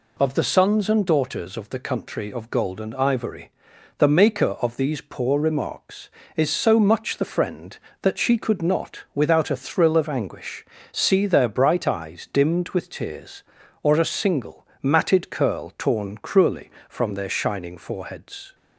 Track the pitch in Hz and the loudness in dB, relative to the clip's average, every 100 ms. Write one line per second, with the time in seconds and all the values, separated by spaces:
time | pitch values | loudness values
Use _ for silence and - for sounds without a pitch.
0 | _ _ 135 135 139 - 196 214 196 220 | _ _ 0 0 2 4 4 2 2 0
1 | 180 151 127 104 87 - 107 127 - 120 | 2 2 2 -4 -6 -10 -8 -8 -4 -6
2 | - - 104 117 110 127 101 95 107 131 | -4 -8 -6 -8 -2 -2 -2 -4 -8 -2
3 | 135 131 92 78 - _ _ - - _ | 0 0 -4 -10 -16 _ _ -20 -20 _
4 | 147 151 214 220 127 98 117 - 139 151 | 4 6 4 4 -2 0 -4 -2 -2 -4
5 | _ - 123 143 156 151 87 - - - | _ -4 0 0 0 -2 -4 -8 -16 -20
6 | - - - - 156 - 226 226 196 226 | -20 -20 -8 -2 -2 2 4 4 4 2
7 | - - 196 - 101 76 82 - - _ | -2 -6 -4 0 -2 -4 -14 -18 -20 _
8 | - - - 233 - 196 165 180 - - | -2 0 0 0 0 0 0 -2 -4 -14
9 | - - 147 165 151 131 - - 160 160 | -10 -2 2 2 2 -4 -4 2 4 4
10 | 156 135 98 - - - _ - - - | 0 -4 -4 -10 -14 -16 _ -20 -12 -4
11 | - 196 202 165 120 104 139 180 - 92 | 2 2 4 4 4 4 2 2 0 -4
12 | 80 90 - 139 147 170 175 175 - - | -6 -14 -4 2 2 2 0 -4 -4 -8
13 | 92 76 73 - _ _ - _ 147 151 | -6 -8 -14 -20 _ _ -20 _ 2 2
14 | 160 - 196 156 90 - _ _ 135 165 | 2 0 0 0 -4 -16 _ _ 2 2
15 | - 185 - - 131 85 76 - 147 110 | 4 0 0 -2 0 0 -8 -4 -2 0
16 | 101 101 - 196 160 82 - - - - | -2 -8 0 2 4 0 -10 -20 -20 -4
17 | 113 101 98 - 120 101 87 90 - 98 | -2 -2 -4 -2 -2 -4 -8 -12 -8 -8
18 | 92 87 - - - _ _ | -8 -12 -14 -18 -18 _ _